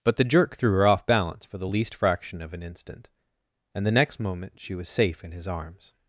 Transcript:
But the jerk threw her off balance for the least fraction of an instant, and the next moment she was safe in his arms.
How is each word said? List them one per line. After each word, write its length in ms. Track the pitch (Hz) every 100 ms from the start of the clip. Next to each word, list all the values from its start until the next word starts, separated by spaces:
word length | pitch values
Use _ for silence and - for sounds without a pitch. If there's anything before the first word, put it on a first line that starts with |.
But 120 | 117
the 80 | 117
jerk 320 | 127 156 175
threw 180 | - 120
her 140 | 95 101
off 180 | 98
balance 400 | - 113 85 -
for 120 | - 95
the 100 | 95
least 280 | 104 -
fraction 460 | - 101 87 - 87
of 140 | 80
an 80 | 85
instant, 480 | 87 87 - - - _ _ _ _ _ _
and 120 | 104 104
the 60 |
next 260 | 117 147 -
moment 420 | 101 90 92 _
she 140 | -
was 140 | 90 87
safe 360 | - 104 80
in 80 | 87
his 140 | 87 90
arms. 460 | 87 80 90 - _